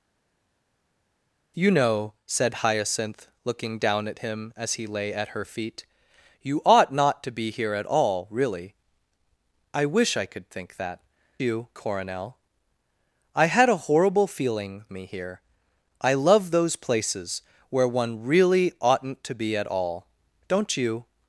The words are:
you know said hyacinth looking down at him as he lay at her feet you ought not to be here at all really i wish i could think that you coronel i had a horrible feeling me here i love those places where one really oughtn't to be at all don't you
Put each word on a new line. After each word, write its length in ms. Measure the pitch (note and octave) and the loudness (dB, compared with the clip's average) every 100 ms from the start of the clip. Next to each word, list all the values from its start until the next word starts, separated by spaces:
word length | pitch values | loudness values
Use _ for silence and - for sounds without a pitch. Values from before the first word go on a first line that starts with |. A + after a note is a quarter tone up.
| _ _ _ _ _ _ _ _ _ _ _ _ _ _ _ - | _ _ _ _ _ _ _ _ _ _ _ _ _ _ _ 0
you 140 | G3 | 2
know 440 | E3+ A#2+ G#2+ G#2+ _ - | 4 2 0 -4 _ -8
said 280 | - A#2+ | -2 -2
hyacinth 720 | - A2+ G#2+ G#2 - A2 G#2+ - _ | 0 0 0 -2 -4 -6 -8 -20 _
looking 340 | A#2+ A#2 A#2 A2 | -8 -6 -8 -2
down 300 | A2 G#2 G#2+ | 0 0 -4
at 100 | - | -8
him 340 | A#2 A2 A2 A#2 | -8 -8 -12 -10
as 160 | A2+ | -8
he 140 | - A2 | -6 -6
lay 260 | G#2 G#2 | -6 -4
at 160 | G#2 G#2 | -4 -6
her 160 | A2 | -8
feet 400 | G2 - A2+ - _ _ _ _ _ _ | -8 -8 -8 -10 _ _ _ _ _ _
you 200 | C3 D3 | -6 0
ought 260 | - C#3+ - | 6 6 6
not 320 | C3+ C#3+ - | 2 0 0
to 80 | - | -8
be 180 | A#2 A2+ | -6 -6
here 240 | G#2+ A2 | -4 -4
at 120 | G#2 | -4
all 420 | - D3 A#2+ F#2 G#2 | 0 0 2 -2 -6
really 460 | A2 C3+ F2+ F#2 _ _ _ _ _ _ _ _ _ _ | -2 -2 -4 -10 _ _ _ _ _ _ _ _ _ _
i 120 | C#3+ | -2
wish 320 | D3 G3 A#3 - | 0 2 2 0
i 80 | |
could 260 | F#2+ G#2 F2+ | -4 -8 -12
think 280 | - F2+ - | -14 -14 -10
that 280 | F#2 F2 _ _ _ _ | -10 -10 _ _ _ _
you 300 | B2+ A2+ A#2 | -2 -2 -8
coronel 640 | - A2+ G2 F#2+ F#2 G#2 - _ _ _ _ _ _ _ _ _ | -10 -6 -4 -6 -8 -10 -14 _ _ _ _ _ _ _ _ _
i 120 | C#3+ D#3+ | 2 4
had 220 | F#3 B3 | 6 4
a 160 | F#3 | 4
horrible 420 | - D3+ F#3+ F#3+ G3+ | 4 4 6 4 0
feeling 600 | - B2+ A2 G2+ G2 G#2+ | 0 -2 -2 -6 -12 -14
me 160 | F#2+ F#2 | -14 -10
here 360 | G2 F2+ F#2 _ _ _ _ _ _ | -10 -10 -12 _ _ _ _ _ _
i 120 | B2+ | 0
love 360 | C#3 D3+ G#3 F3+ | 2 6 4 4
those 260 | E3+ E3+ - | 0 2 -2
places 680 | - A2+ - G2+ F2 - _ _ _ | 0 0 0 -8 -8 -12 _ _ _
where 180 | C3+ B2+ | 0 0
one 360 | B2 A#2 A2 | 0 -2 -4
really 500 | A#2+ E3+ F3+ F#3 F3+ _ | 2 4 4 4 0 _
oughtn't 400 | A#2+ C3 C3 C3+ | 2 2 0 -12
to 140 | - A#2 | -12 -6
be 200 | A2 G#2+ | -2 -2
at 120 | G2+ | -2
all 400 | F#2+ F2 F2 _ _ _ _ _ | -4 -4 -6 _ _ _ _ _
don't 280 | F#3+ G#3+ - | -2 -2 -2
you 300 | A#2+ A2+ - _ | -2 -2 -10 _